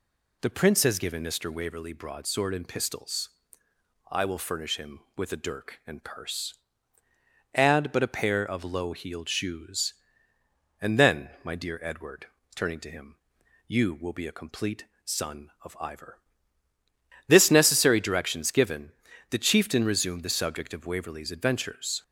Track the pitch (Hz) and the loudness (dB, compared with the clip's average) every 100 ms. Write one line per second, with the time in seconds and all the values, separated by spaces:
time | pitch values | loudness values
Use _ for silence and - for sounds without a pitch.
0 | _ _ _ _ - - 190 202 135 101 | _ _ _ _ -4 4 4 6 4 2
1 | 92 85 82 - 85 80 85 85 82 78 | -4 -4 -6 -4 -6 -4 -6 -6 -10 -10
2 | 78 73 - - 98 92 87 - - - | -12 -8 -6 -2 -2 -4 -6 -6 -6 -6
3 | - - - _ _ - _ _ _ _ | -6 -8 -8 _ _ -20 _ _ _ _
4 | _ 92 98 92 - 85 78 - 73 73 | _ -2 -2 -4 -6 -6 -4 -6 -8 -16
5 | _ - 95 80 85 67 - - - 76 | _ -8 -6 -4 -6 -8 -12 -18 -14 -14
6 | - - - - - - _ _ _ _ | -14 -12 -8 -8 -8 -12 _ _ _ _
7 | _ _ _ _ _ - 139 147 143 127 | _ _ _ _ _ 2 4 4 2 0
8 | 127 - 107 101 101 92 87 90 87 85 | 0 0 0 2 -2 -6 -4 -4 -4 -6
9 | 92 85 80 - 95 82 82 95 - _ | -8 -8 -4 -4 -4 -8 -8 -4 -4 _
10 | _ _ _ _ _ _ _ _ 104 110 | _ _ _ _ _ _ _ _ 0 6
11 | 139 76 69 - 85 85 87 82 82 78 | 6 6 -8 -12 -8 -6 -6 -6 -8 -8
12 | 71 65 - _ _ - 90 80 - 80 | -12 -14 -20 _ _ -4 -4 -4 -10 -14
13 | 71 - _ _ _ _ _ 107 107 73 | -16 -20 _ _ _ _ _ 0 0 0
14 | 85 85 80 - - - 107 107 - _ | -8 -6 -8 -10 -14 -6 -6 -6 -14 _
15 | - - 76 73 73 _ - - 78 73 | -8 -6 -6 -10 -18 _ -20 -10 -10 -10
16 | 73 - _ _ _ _ _ _ _ _ | -20 -20 _ _ _ _ _ _ _ _
17 | _ - - 175 - 151 151 143 143 110 | _ -20 8 10 10 8 8 6 6 4
18 | 101 92 - 85 78 - 113 76 73 _ | 4 -2 -2 -4 0 2 2 -2 -10 _
19 | _ - _ 120 - 214 202 127 110 101 | _ -20 _ -2 4 4 4 2 2 2
20 | 95 87 85 - 85 80 80 80 85 90 | -2 -4 -4 -2 -2 -4 -10 -10 -6 -6
21 | 85 78 78 80 127 123 - - - - | -6 -10 -10 -2 0 0 -4 -8 -6 -8
22 | _ | _